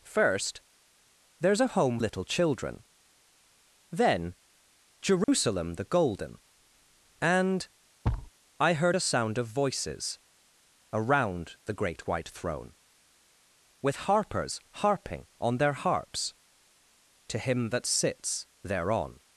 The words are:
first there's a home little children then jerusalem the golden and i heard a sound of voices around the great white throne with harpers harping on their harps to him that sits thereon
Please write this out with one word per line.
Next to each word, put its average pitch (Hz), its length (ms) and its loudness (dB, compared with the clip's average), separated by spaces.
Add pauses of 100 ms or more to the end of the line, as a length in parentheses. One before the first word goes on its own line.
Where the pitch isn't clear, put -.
first 120 600 0 (760)
there's 196 220 4
a 262 120 2
home 131 260 2
little 101 280 -2
children 110 580 0 (1080)
then 120 440 2 (640)
jerusalem 117 760 2
the 98 100 -6
golden 98 540 0 (840)
and 185 460 2 (920)
i 165 160 4
heard 175 220 2
a 185 160 0
sound 113 280 0
of 120 100 -2
voices 123 720 -4 (720)
around 110 720 0
the 107 80 -4
great 92 340 -4
white 85 220 -2
throne 67 460 -8 (1040)
with - 260 -2
harpers 143 520 0 (220)
harping 180 440 0 (140)
on 120 180 0
their 147 160 2
harps - 600 -2 (960)
to 117 100 -4
him 123 320 0
that 120 160 -4
sits - 600 -2 (160)
thereon 90 600 -2 (160)